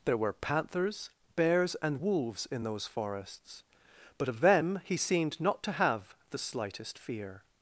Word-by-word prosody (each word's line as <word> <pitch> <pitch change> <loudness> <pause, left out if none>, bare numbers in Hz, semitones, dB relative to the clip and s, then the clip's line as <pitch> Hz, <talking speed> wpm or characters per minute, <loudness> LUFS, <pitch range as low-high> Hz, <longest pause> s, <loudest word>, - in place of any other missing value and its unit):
There - - +3
were 110 -2 0
panthers, 180 +7 -2 0.3
bears 175 +1 +4
and 150 -3 -1
wolves 140 - -1
in 125 -4 -4
those 105 -2 -4
forests, 100 -3 -7 0.5
but 140 - -2
of 115 -3 -3
them 190 0 +6
he 185 - -1
seemed 165 -2 +2
not 200 +5 +1
to 205 - -1
have 170 - +1
the - - -6
slightest - - -5
fear. 100 -4 -9
155 Hz, 160 wpm, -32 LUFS, 110-180 Hz, 0.5 s, them